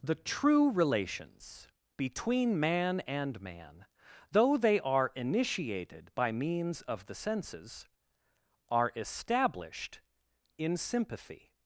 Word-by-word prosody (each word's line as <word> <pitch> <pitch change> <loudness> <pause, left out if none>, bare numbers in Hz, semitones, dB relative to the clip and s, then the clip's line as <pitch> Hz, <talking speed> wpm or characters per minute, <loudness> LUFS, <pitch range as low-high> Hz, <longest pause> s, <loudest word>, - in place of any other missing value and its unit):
The 160 +4 0
true 290 - +4
relations 140 - -2 0.3
between 230 - 0
man 175 +4 +1
and 140 -3 -4
man, 85 -2 -15 0.5
though 250 +8 +6
they 220 -4 +5
are 135 -3 +2
initiated 120 - -2
by 125 -2 +1
means 170 +8 -3
of 100 -3 -7
the - - -11
senses, 210 -4 -7 0.8
are 120 0 +3
established 240 - -2 0.6
in 160 +2 -1
sympathy. 230 +6 -5
160 Hz, 105 wpm, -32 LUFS, -, 0.8 s, though